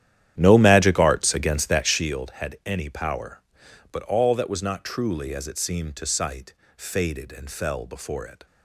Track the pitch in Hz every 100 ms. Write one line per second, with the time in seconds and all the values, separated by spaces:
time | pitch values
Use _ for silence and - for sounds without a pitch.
0 | _ _ _ - 87 113 107 98 95 87
1 | 80 - - - 78 73 - 76 - -
2 | 78 67 64 - 73 - - 95 71 -
3 | 78 64 57 - _ _ - - _ -
4 | - 104 123 120 - 95 98 98 - -
5 | 117 80 67 69 69 - - 87 80 69
6 | - - 78 67 - _ _ _ - 98
7 | 87 69 67 - 69 - 82 65 60 -
8 | - 71 53 - _ _